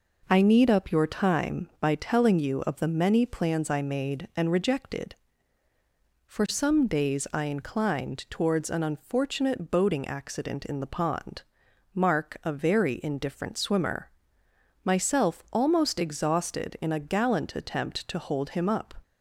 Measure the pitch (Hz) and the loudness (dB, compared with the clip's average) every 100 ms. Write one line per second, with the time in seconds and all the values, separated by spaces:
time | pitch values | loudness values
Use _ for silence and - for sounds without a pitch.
0 | _ _ - 190 202 226 247 202 - 160 | _ _ 4 6 8 8 6 4 2 0
1 | 156 - 190 156 131 147 175 _ 156 151 | 0 0 2 2 -2 -6 -8 _ 0 0
2 | - 233 233 180 143 135 - 139 156 160 | 0 4 4 4 2 -2 -4 -2 -2 2
3 | 180 226 240 - 165 160 156 143 139 139 | 4 4 2 0 0 0 0 -2 -2 -4
4 | 135 139 175 - 165 180 180 262 - - | -4 -6 -6 -2 0 0 0 -2 -4 -8
5 | - - _ _ _ _ _ _ _ _ | -8 -16 _ _ _ _ _ _ _ _
6 | _ _ _ - 208 - 285 311 247 151 | _ _ _ -2 -2 0 2 4 4 2
7 | 143 139 - 156 147 143 - 220 214 143 | 0 -2 -2 -4 -2 -4 -4 -2 0 0
8 | 131 135 - - 160 160 151 165 156 147 | -4 -8 -12 -2 0 0 0 -2 -2 -4
9 | - 240 277 - 269 254 165 175 196 151 | -2 -2 -2 0 -2 -2 0 2 2 0
10 | 135 139 - - 135 131 - 143 135 - | -4 -10 -8 -8 -6 -6 -6 -6 -6 -2
11 | 165 - - - _ _ _ _ _ 185 | -2 -2 -8 -16 _ _ _ _ _ 0
12 | 185 156 - - 165 143 160 214 202 - | 2 2 -2 -8 -6 0 2 2 2 0
13 | 151 143 139 - 165 - - 202 156 - | -4 -4 -6 -6 -8 -6 0 0 0 -4
14 | - _ _ _ _ _ _ _ 190 185 | -10 _ _ _ _ _ _ _ -2 0
15 | - 285 190 - - 226 277 339 302 - | 2 2 2 0 -6 0 2 2 2 -2
16 | 170 147 156 165 170 - - - 160 156 | -4 -2 0 0 -2 -8 -8 -6 -4 -4
17 | 147 196 247 196 - - - 135 127 - | -2 0 2 0 -2 -8 -6 -6 -4 -8
18 | - 160 - 139 143 175 180 220 - - | -8 -10 -4 -4 -2 -2 0 -2 -6 -16
19 | _ _ | _ _